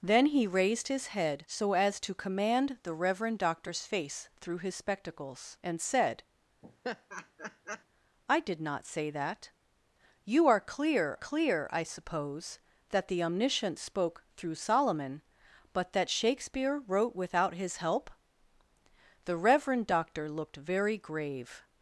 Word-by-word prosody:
Then 230 Hz, +8 st, +7 dB
he 280 Hz, -7 st, +4 dB
raised 195 Hz, +5 st, +2 dB
his 270 Hz, -1 st, -2 dB
head, 155 Hz, -6 st, -2 dB
so 205 Hz, -3 st, 0 dB
as 200 Hz, +1 st, +4 dB
to 195 Hz, -, -5 dB
command 230 Hz, +8 st, +1 dB
the 170 Hz, -, -6 dB
Reverend 190 Hz, +7 st, 0 dB
Doctor's 170 Hz, -1 st, -1 dB
face 170 Hz, -9 st, -4 dB
through 175 Hz, 0 st, -6 dB
his 185 Hz, +1 st, -5 dB
spectacles, 165 Hz, -10 st, -7 dB
and 175 Hz, -2 st, -4 dB
said, 250 Hz, +9 st, +2 dB, 2.0 s
"I 295 Hz, +4 st, +5 dB
did 185 Hz, -, -5 dB
not 145 Hz, -3 st, -5 dB
say 150 Hz, -2 st, -4 dB
that. 145 Hz, +6 st, -5 dB, 0.8 s
You 300 Hz, +10 st, +6 dB
are 225 Hz, -5 st, +9 dB
clear 300 Hz, +8 st, 0 dB
clear, 300 Hz, -1 st, 0 dB
I 165 Hz, -, 0 dB
suppose, 155 Hz, -1 st, -7 dB, 0.3 s
that 195 Hz, -2 st, +1 dB
the 180 Hz, -2 st, 0 dB
Omniscient 195 Hz, -, +1 dB
spoke 170 Hz, -4 st, -2 dB
through 165 Hz, -2 st, -5 dB
Solomon, 155 Hz, -, +1 dB, 0.5 s
but 180 Hz, -1 st, -1 dB
that 185 Hz, -3 st, +1 dB
Shakespeare 265 Hz, +4 st, +1 dB
wrote 215 Hz, -2 st, 0 dB
without 180 Hz, -1 st, +1 dB
his 180 Hz, -1 st, -4 dB
help?" 180 Hz, +10 st, -1 dB, 1.1 s
The 175 Hz, -1 st, -1 dB
Reverend 255 Hz, -, +5 dB
Doctor 165 Hz, -3 st, 0 dB
looked 155 Hz, 0 st, -7 dB
very 195 Hz, +9 st, 0 dB
grave. 145 Hz, -, -7 dB
185 Hz, 130 wpm, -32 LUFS, 165-225 Hz, 2.0 s, are